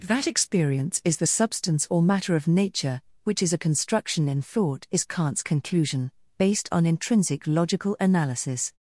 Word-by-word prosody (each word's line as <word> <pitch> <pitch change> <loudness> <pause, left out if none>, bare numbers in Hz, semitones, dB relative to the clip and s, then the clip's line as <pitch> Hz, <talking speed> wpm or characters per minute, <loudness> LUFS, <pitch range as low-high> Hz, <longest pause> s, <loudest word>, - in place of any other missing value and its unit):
That 245 +6 +1
experience 160 - +1
is 165 -4 +2
the 165 - 0
substance 170 -6 +1
or 175 -1 +2
matter 190 0 +2
of 160 0 -1
nature, 165 -8 +1 0.2
which 210 -1 0
is 180 -2 +2
a 175 - +1
construction 160 - 0
in 140 0 -2
thought, 145 - -3
is 185 -3 +1
Kant's 160 -5 -2
conclusion, 145 -4 -1 0.3
based 195 +2 +1
on 170 -1 +3
intrinsic 165 - +1
logical 170 +6 0
analysis. 145 -9 0
170 Hz, 155 wpm, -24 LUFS, 145-195 Hz, 0.3 s, on